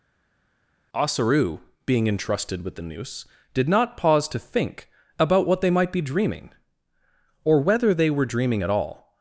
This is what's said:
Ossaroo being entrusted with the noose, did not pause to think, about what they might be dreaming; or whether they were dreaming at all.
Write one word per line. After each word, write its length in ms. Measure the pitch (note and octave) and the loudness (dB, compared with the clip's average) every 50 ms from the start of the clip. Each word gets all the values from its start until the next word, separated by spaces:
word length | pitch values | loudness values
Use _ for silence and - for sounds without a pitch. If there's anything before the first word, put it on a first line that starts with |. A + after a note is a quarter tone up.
| _ _ _ _ _ _ _ _ _ _ _ _ _ _ _ _ _ _ - | _ _ _ _ _ _ _ _ _ _ _ _ _ _ _ _ _ _ -4
Ossaroo 680 | A#2+ C#3+ C#3+ - - A#2+ A2+ C#3 D3+ A#2+ F2 D#2 D#2 - _ _ _ _ | -2 -2 -2 -2 -2 0 2 2 2 2 0 -4 -8 -14 _ _ _ _
being 220 | - B2+ A#2 A2+ | 0 0 2 2
entrusted 560 | A2 G#2+ F#2+ - - G#2 - - - F#2+ F2+ F2+ | 0 0 -2 -2 -4 -4 -4 -4 -8 -8 -8 -8
with 120 | F#2 - | -10 -10
the 60 | - | -8
noose, 440 | E2 E2 D#2+ D#2+ B2+ - - - - _ _ _ _ _ _ | -10 -10 -10 -10 -12 -12 -14 -16 -18 _ _ _ _ _ _
did 140 | B2+ B2+ | -2 0
not 300 | D3 F#3+ G#3+ A#3+ A#3 - | 2 2 2 0 -2 -4
pause 300 | - - E3 D#3 D3+ C#3+ | -2 2 4 4 4 2
to 120 | - - - | -2 -8 -8
think, 500 | - - - A#3 D#3 G2 - - - _ _ _ _ _ _ | -10 -4 -2 -2 -2 -2 -6 -12 -20 _ _ _ _ _ _
about 280 | - D#3+ D3 F#3 F#3+ - | -2 0 2 2 2 2
what 160 | E3 F#3 F#3 | 2 0 2
they 80 | F#3+ F3+ | 2 2
might 220 | F3+ F3+ F#3 F3+ | 2 2 0 0
be 100 | F#3 F3+ | -2 -4
dreaming; 500 | D#3 C3 C3+ F3+ A3 D3 E2+ - - - - _ _ _ _ _ _ _ _ _ _ _ _ _ _ _ _ _ _ | -4 -2 -2 -2 -2 -2 -4 -6 -12 -20 -20 _ _ _ _ _ _ _ _ _ _ _ _ _ _ _ _ _ _
or 160 | D#3 D#3 D3 | 4 4 4
whether 340 | C3+ F3 G#3+ A#3+ B3 A3 F#3 | 4 2 2 2 2 2 2
they 160 | D#3+ E3 D#3 | 2 2 2
were 160 | D3 C#3+ C3+ | 2 0 0
dreaming 360 | A#2 A2+ A#2 B2+ B2+ A#2 G#2 | 0 0 0 0 0 0 0
at 80 | F2+ F#2 | 0 0
all. 400 | G2+ G#2 D#2+ D#2 - - _ _ _ _ | 0 -2 -2 -4 -10 -16 _ _ _ _